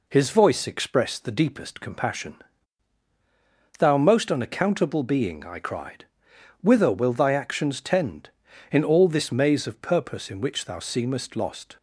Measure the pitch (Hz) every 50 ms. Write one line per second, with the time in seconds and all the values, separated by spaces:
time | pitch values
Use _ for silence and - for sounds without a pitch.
0 | _ _ - 135 143 - - 220 214 175 127 - - - - - - - - 135
1 | 110 - - - _ 131 107 101 160 139 - - - - - - - - 90 -
2 | - 113 - - - 76 73 _ - _ _ _ _ _ _ _ _ _ _ _
3 | _ _ _ _ _ _ _ _ _ _ _ _ _ _ _ - 170 151 143 143
4 | 139 180 226 226 - - 175 131 113 - - - 180 202 196 - 170 151 165 156
5 | 135 107 143 139 117 90 78 76 76 85 87 80 - - 101 82 71 69 - _
6 | - _ _ _ _ _ _ - - - _ _ - 190 254 233 190 131 98 98
7 | 120 127 120 123 147 139 139 143 127 - - - 156 143 135 - _ - 180 185
8 | 165 107 76 73 - - _ _ _ _ - - - _ - 139 156 147 156 175
9 | 190 180 151 151 - - 120 117 139 151 147 127 - 120 104 _ - - 175 170
10 | 131 - - 98 - - 104 95 117 139 - - - - 92 85 - - - 127
11 | 120 123 139 139 - - - 113 101 82 - - - _ - _